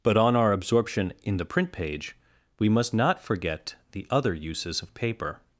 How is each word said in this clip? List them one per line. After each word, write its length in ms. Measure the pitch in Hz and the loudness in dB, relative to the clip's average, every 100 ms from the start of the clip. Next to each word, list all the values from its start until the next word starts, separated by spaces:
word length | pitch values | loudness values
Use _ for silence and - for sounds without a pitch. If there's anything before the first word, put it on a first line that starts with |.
But 140 | 117 107 | 4 6
on 180 | 117 | 6
our 160 | 120 110 | 6 4
absorption 600 | 98 - 117 113 - 92 - | 2 2 2 2 -2 -4 -4
in 140 | 110 95 | -4 -4
the 80 | |
print 300 | 85 - 180 | -2 -2 -2
page 440 | - 80 73 - - _ _ _ _ | -6 -8 -8 -12 -18 _ _ _ _
we 120 | 107 | 2
must 240 | 110 117 | 4 2
not 280 | 113 139 185 | 0 0 -2
forget 540 | - 98 85 78 - - _ | -4 -4 -2 -6 -10 -18 _
the 160 | 98 - | -14 -2
other 240 | 135 127 | -2 0
uses 480 | 82 78 80 87 82 | -4 -6 -8 -8 -8
of 120 | - | -10
paper. 480 | - 117 110 76 - _ | -6 -6 -4 -8 -10 _